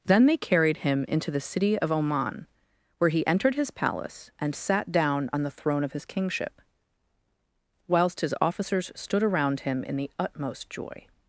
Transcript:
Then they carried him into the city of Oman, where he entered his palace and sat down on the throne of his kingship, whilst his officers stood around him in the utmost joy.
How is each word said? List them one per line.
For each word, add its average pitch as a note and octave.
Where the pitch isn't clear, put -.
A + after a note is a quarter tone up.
Then G#3+
they D4+
carried D#3+
him C#3
into D#3
the C#3+
city G3+
of D#3+
Oman, D3
where E3+
he D#3+
entered F#3+
his D4
palace -
and D3
sat G3
down C#3+
on D3
the C#3+
throne C#3+
of C#3
his -
kingship, -
whilst F3
his C#3+
officers F3+
stood -
around D3
him C3
in C#3+
the C#3
utmost C#3+
joy. -